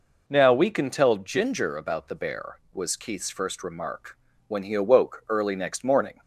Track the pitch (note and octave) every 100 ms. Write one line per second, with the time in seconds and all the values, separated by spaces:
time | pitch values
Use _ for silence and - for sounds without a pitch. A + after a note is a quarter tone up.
0 | _ _ _ C#3+ C3 B2+ G#3 G#3 C3+ -
1 | C3 G#2 F#2+ F#3 A#3+ A#3 F2+ D2 D#2 D#2+
2 | _ D#2+ E2 A1+ G1+ - _ F#2+ F2 -
3 | - F#2+ - - F#2+ - F#2 E2+ E2 -
4 | - - _ _ _ G#2 F#2+ G#2 G2+ B2
5 | E2 - - A2 G#2 F#2+ F2 - B2+ C3+
6 | G2+ -